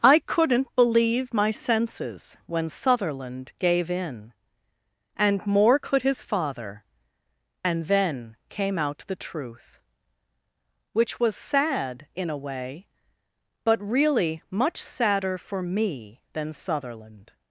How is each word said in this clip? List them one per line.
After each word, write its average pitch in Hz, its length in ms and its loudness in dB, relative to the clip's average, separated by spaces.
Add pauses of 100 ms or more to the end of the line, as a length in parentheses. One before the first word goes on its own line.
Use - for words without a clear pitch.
I 277 140 8
couldn't 269 580 2
believe 233 560 4
my 214 200 2
senses 220 840 -4 (120)
when 165 220 -2
Sutherland 135 880 -2
gave 175 320 2
in, 131 420 -6 (840)
and 202 300 0
more 208 320 6
could 269 240 0
his 269 220 0
father, 123 600 -4 (800)
and 165 220 0
then 151 500 0 (140)
came 196 300 -2
out 147 260 -2
the 190 100 -4
truth, - 640 -10 (1120)
which 226 260 0
was 226 160 2
sad 180 800 -2
in 175 160 -4
a 151 60 -4
way, 135 500 -8 (760)
but 220 160 4
really 208 720 2
much 233 320 0
sadder 196 560 -2
for 190 240 -6
me 175 640 -4 (100)
than 156 180 -4
Sutherland. 113 800 -6 (180)